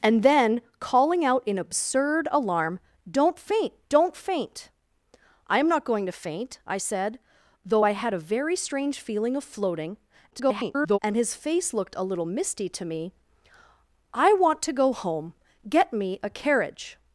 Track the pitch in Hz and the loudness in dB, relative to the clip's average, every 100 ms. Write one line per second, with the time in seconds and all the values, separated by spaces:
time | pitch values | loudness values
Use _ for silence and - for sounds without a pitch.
0 | 220 226 240 294 226 240 _ _ - 254 | 4 6 6 6 4 0 _ _ 0 4
1 | 294 359 277 254 214 196 170 - - 262 | 4 2 2 0 -2 -4 -4 -4 -2 0
2 | 285 320 302 294 214 170 160 185 _ _ | 0 -2 0 -2 0 -2 -2 -6 _ _
3 | - 262 311 - - 440 311 _ _ 294 | -6 2 2 0 -4 -2 -2 _ _ 4
4 | 349 - - 349 196 - - _ _ _ | 4 -2 -4 -4 -4 -10 -20 _ _ _
5 | _ _ _ _ - 220 311 320 - 214 | _ _ _ _ -2 2 2 0 0 -2
6 | 190 - 175 160 254 - - 190 - 196 | -2 -8 -10 -10 -10 -14 -8 -6 -4 -2
7 | 202 247 _ _ _ _ 185 220 208 202 | -4 -6 _ _ _ _ 0 4 4 2
8 | 233 185 156 220 302 359 - 277 285 269 | -4 -4 -4 -4 -2 -4 -4 -4 -4 -4
9 | - 208 233 269 - - 196 165 160 214 | -6 -2 -2 -4 -6 -4 -2 -2 -8 -10
10 | _ _ _ - 262 214 214 277 302 202 | _ _ _ -2 -2 0 -4 -2 2 2
11 | 214 214 226 - 302 339 - 220 190 - | 2 0 -2 -4 -2 -2 0 -4 -4 -4
12 | 190 180 165 214 392 - 190 - 170 160 | -4 -2 -2 -4 -4 -4 -6 -6 -6 -6
13 | 170 _ _ _ _ - _ _ _ _ | -8 _ _ _ _ -20 _ _ _ _
14 | _ 226 339 403 339 311 - 269 262 - | _ 2 4 6 4 2 -2 2 2 2
15 | 180 160 160 - _ _ 214 311 392 220 | -4 -4 -8 -16 _ _ 0 2 2 0
16 | 190 190 208 - 285 269 143 - - - | -4 -4 -8 -4 0 2 0 -6 -18 -18
17 | _ | _